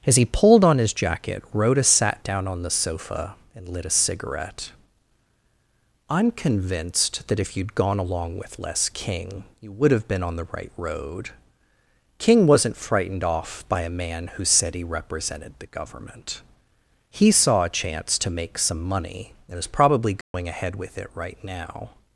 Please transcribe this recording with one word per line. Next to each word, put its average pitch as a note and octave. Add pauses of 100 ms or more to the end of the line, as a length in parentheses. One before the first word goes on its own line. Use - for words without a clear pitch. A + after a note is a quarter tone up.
As B2
he B2
pulled G#3+
on D#3
his A2+
jacket, F#2+ (100)
Rhoda A#2+
sat -
down G2
on F2+
the F2+
sofa - (200)
and F#2+
lit F2
a F2+
cigarette. - (1400)
"I'm G3+
convinced F#2
that -
if -
you'd G2
gone G2
along F2
with -
Les -
King F#2 (160)
you G#2+
would C3+
have A2+
been F#2
on E2+
the E2
right -
road. D#2 (880)
King A3
wasn't C3
frightened F#2+
off E2
by F#2
a E2+
man E2+
who -
said -
he F2
represented D#2+
the -
government. - (680)
He G#3+
saw G#2+
a F2
chance -
to F#2+
make E2+
some E2
money F#2 (140)
and -
is -
probably B2
going F2+
ahead F2+
with F#2
it G2
right F2
now." F#2 (240)